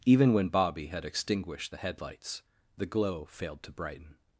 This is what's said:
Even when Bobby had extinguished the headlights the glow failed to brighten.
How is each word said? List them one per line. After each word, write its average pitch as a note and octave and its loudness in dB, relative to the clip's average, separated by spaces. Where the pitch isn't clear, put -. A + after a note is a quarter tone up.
Even B2+ 8
when G2 4
Bobby E2+ 0
had E2 -6
extinguished E2+ -4
the D2+ -12
headlights - -8
the G2 -4
glow F#2 -2
failed D2+ -10
to - -16
brighten. D2 -10